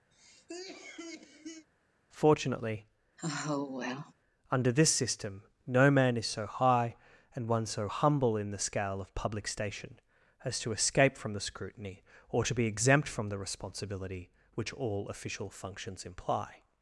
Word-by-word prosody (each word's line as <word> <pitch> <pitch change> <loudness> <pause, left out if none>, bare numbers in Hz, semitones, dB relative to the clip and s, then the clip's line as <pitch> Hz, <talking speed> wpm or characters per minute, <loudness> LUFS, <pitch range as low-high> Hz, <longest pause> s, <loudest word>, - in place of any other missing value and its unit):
Fortunately, 125 -8 +2 1.7
under 125 -2 +3
this 160 +3 +7
system 110 -4 -1 0.2
no 130 +2 +7
man 130 -3 +5
is 110 -1 -2
so 110 -2 -3
high 120 0 +3 0.4
and 120 -4 -6
one 115 -1 +1
so 105 -1 -3
humble 130 -2 +2
in 100 -1 -5
the 100 - -7
scale 95 0 -2
of 95 0 -15
public 110 -3 -5
station 105 -2 -6 0.5
as - - -2
to - - -4
escape 135 0 +5
from 110 -4 -7
the 100 - -6
scrutiny 95 -1 -9 0.3
or - - +1
to - - +1
be 120 -1 +1
exempt 130 +7 +5
from 120 -4 -5
the 100 -1 -5
responsibility 95 -2 -8 0.2
which - - -5
all 100 -2 -5
official - - -8
functions 95 -2 -11
imply. 90 +2 -5
110 Hz, 130 wpm, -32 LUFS, 100-125 Hz, 1.7 s, this